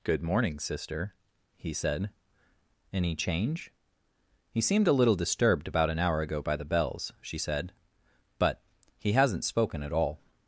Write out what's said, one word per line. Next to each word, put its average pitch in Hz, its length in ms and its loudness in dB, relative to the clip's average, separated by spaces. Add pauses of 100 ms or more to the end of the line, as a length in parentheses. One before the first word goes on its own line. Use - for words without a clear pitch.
"Good 78 200 0
morning, 85 340 0
sister," 78 560 -6 (440)
he 80 160 -8
said. 78 380 -2 (800)
"Any 87 240 0
change?" 101 540 -4 (800)
"He 113 100 -2
seemed 202 260 2
a 160 60 4
little 120 240 6
disturbed 85 500 2
about 80 240 2
an 80 80 -2
hour 85 220 2
ago 76 200 -2
by 76 140 -2
the 73 100 -6
bells," 80 560 -2
she - 160 -10
said. 76 360 -4 (680)
"But - 240 0 (340)
he 104 160 -2
hasn't 123 320 2
spoken 101 380 -2
at 76 100 -6
all." 76 280 0 (260)